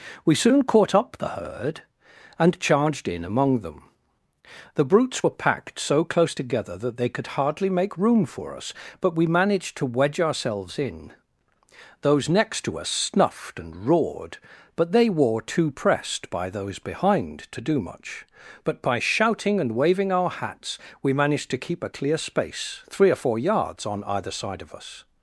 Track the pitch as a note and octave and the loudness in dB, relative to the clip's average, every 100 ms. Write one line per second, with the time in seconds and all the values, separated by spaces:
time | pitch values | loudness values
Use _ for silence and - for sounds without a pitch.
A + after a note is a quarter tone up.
0 | - - - D3+ A#3+ C#4 C4 A3 F#3+ G3 | -18 -4 0 4 6 4 6 4 6 4
1 | B3 - - - D#2+ D2+ C3 D#3+ _ _ | 2 -8 -8 -6 -10 -6 -6 -6 _ _
2 | _ - - - E3+ - - C#3+ D3+ C#3+ | _ -20 -20 4 4 4 2 4 4 0
3 | - F2 E2+ A2+ C#3 B2+ F2 D2+ - _ | -6 -6 -2 2 4 2 -2 -14 -20 _
4 | _ _ _ _ - - - - C3 G#3+ | _ _ _ _ -20 -20 -6 -2 4 6
5 | B3+ - B2+ - D3 - - - - D3 | 4 0 -2 2 0 0 -6 -12 0 0
6 | - F3 E3+ - B2+ B2 G2 F#2 A#2+ A#2 | 2 2 2 0 -4 -4 -4 -6 -6 -2
7 | B2 - A#2+ - C#3 D3+ G3 F3+ G3+ - | -4 -4 -6 -2 -2 -2 -2 0 -2 0
8 | G#3 A#3 D#3 - C#2 - - - - - | 2 4 2 -4 -12 -12 -14 -14 -18 -2
9 | F#3 D#3+ E3 E3+ G3 G3 - - C3+ A#2+ | -2 2 2 2 2 0 -4 -6 -4 0
10 | C#3+ D3 D#3+ C3+ B2+ G#2 F2+ - B2+ E2 | 0 2 -2 -2 -4 -4 -6 -6 -6 -6
11 | D#2 - _ _ _ _ _ - - _ | -16 -20 _ _ _ _ _ -20 -20 _
12 | C#3+ D3 - - A3 - - D#2+ - - | 2 2 4 2 2 -4 -6 -6 -6 -6
13 | - G3 D#3+ - - - E2 E2+ A2+ E3+ | -2 2 2 0 -14 -12 -12 -6 2 2
14 | G2+ D#2 E2+ - - - _ - E3+ A3 | 2 -6 -12 -16 -20 -20 _ -2 2 4
15 | A#3 D#3+ B2 A2 - - D#3+ - G3+ C#3 | 4 4 2 2 -2 0 0 2 0 0
16 | - - - F2+ F#2 G2 G2 F#2 - F2 | -2 -10 -6 -6 -4 -6 -6 -8 -10 0
17 | F#3+ F#3+ E2 D2+ - - A#2+ D3+ E2+ - | 2 2 0 -10 -14 -8 -2 -2 -4 -12
18 | - - - _ - - - D3+ C#3+ A#2+ | -16 -16 -18 _ -20 -6 -6 -2 0 0
19 | - - A3 G#3 G3 G3+ C3 A2 D#3 F#3 | 0 2 2 2 0 0 0 2 2 2
20 | G3 F#3 F3+ - A2 - - - - - | 2 0 0 -4 -8 -8 -12 -12 -16 -4
21 | C3+ C3+ C#3+ C#3+ - C3 - F3 A2 - | -2 2 2 0 -2 -6 -4 -6 -6 -4
22 | C#3 D#3 - - F2+ - - - - - | -2 -2 -2 -4 -4 -8 -12 -12 -16 2
23 | G3 C#3 C3 A2+ D3+ G#3 E2+ F2 G#2+ G2+ | 4 4 0 0 0 0 -2 -6 -6 -6
24 | G#2 G2+ F#2 - G#2 F#2 E2 - - - | -4 -4 -4 -8 -8 -8 -12 -16 -18 -20
25 | _ _ | _ _